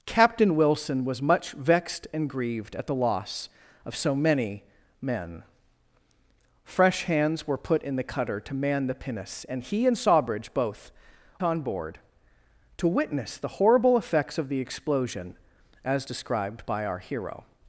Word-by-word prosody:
Captain 225 -5 +6
Wilson 150 -4 +3
was 130 0 -3
much 170 +5 +3
vexed 170 +4 +1
and 155 -2 -2
grieved 120 -4 -5
at - - -7
the 140 - -1
loss 120 -7 -1 0.4
of - - -8
so 140 - 0
many 130 -9 +1 0.4
men: 85 -1 -5 1.2
fresh 185 -1 +4
hands 155 -2 +1
were 140 -3 -1
put 160 +2 0
in 140 -1 -4
the 130 - -1
cutter 125 -6 -3
to 135 +7 -9
man 140 0 0
the 130 - -2
pinnace, 115 -8 -8
and 130 0 -5
he 205 - -1
and 255 -2 +5
Sawbridge 250 - +2
both - - -3 0.5
on 165 -2 +1
board 80 - -6 0.8
to 170 - +1
witness 155 - -1
the - - -8
horrible 245 +4 +7
effects 155 -9 0
of 150 -4 -2
the 135 -1 -1
explosion 125 -8 -3 0.5
as 135 0 0
described 115 -4 -5
by 105 -2 -2
our 90 -3 -3
hero. 90 - -8
140 Hz, 155 wpm, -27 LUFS, 125-165 Hz, 1.2 s, horrible